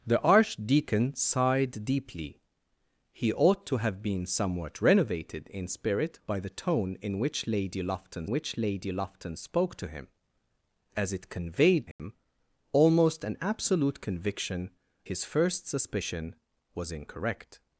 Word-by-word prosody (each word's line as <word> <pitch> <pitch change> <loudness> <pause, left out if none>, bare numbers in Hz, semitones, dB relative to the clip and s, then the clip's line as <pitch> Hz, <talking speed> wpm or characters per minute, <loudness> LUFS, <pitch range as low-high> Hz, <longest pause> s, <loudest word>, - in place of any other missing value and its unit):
The 115 0 +3
archdeacon 140 - +4
sighed 130 -3 +2
deeply. 125 - -4 0.7
He 110 - 0
ought 190 - +4
to 135 -2 0
have 110 -4 -2
been 100 -4 -2
somewhat 90 -4 -2
renovated 80 -1 +3
in 95 -2 -7
spirit 130 - -2
by 105 -2 -2
the 95 +1 -7
tone 95 - -2
in 100 -2 -4
which 145 +6 -1
Lady 95 -4 -2
Lufton 95 -2 -6
which 150 +5 -2
Lady 100 -4 -2
Lufton 95 -3 -6
spoke 175 - -1
to - - -7
him, 75 -4 -12 0.9
as 100 -2 -1
it 95 -1 -7
conveyed 100 - +3
him - - -14 0.6
almost 160 +2 +6
an - - -4
absolute 175 -8 +1
conviction 95 -1 -4 0.3
his - - -4
first 175 +3 0
suspicion 90 - -3 0.4
was 85 -1 -6
incorrect. 75 -3 -7
105 Hz, 130 wpm, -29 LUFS, 90-140 Hz, 0.9 s, almost